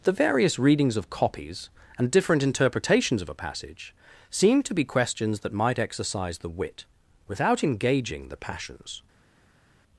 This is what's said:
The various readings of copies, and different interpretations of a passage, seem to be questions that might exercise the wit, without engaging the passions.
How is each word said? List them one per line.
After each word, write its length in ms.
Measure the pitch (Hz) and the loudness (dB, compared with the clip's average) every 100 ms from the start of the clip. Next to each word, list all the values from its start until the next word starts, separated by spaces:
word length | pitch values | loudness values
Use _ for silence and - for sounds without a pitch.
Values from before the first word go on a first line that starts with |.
The 80 | - | 0
various 460 | 196 302 277 190 - | 2 2 4 2 4
readings 400 | 135 151 139 107 | 4 6 4 0
of 140 | - | -6
copies, 580 | - 117 - 71 92 - - - | -2 -2 -2 -12 -14 -16 -20 -18
and 140 | - 123 | -4 4
different 320 | 185 185 156 | 4 4 2
interpretations 800 | 139 - 131 110 - 233 - 113 | 2 2 2 2 2 2 4 -2
of 80 | 78 | -2
a 60 | |
passage, 580 | 71 80 - 71 82 - _ - - _ | -8 -10 -10 -14 -16 -20 _ -20 -20 _
seem 320 | - 190 277 | 2 4 4
to 100 | 269 | 2
be 100 | 170 | -2
questions 580 | 135 131 120 - 110 107 | 0 0 0 -2 -2 -2
that 120 | - | -4
might 260 | 104 117 120 | 0 0 0
exercise 600 | 107 - - 101 90 87 | -4 -4 -6 -4 -6 -6
the 100 | 85 | -10
wit, 380 | 85 82 - - _ _ _ - | -6 -8 -8 -20 _ _ _ -12
without 360 | 98 175 240 | -2 0 2
engaging 680 | 156 110 123 139 120 71 67 | 0 0 0 0 -2 -10 -10
the 80 | - | -12
passions. 640 | - 87 - 64 - - _ _ _ _ _ _ _ _ _ | -12 -10 -12 -16 -16 -18 _ _ _ _ _ _ _ _ _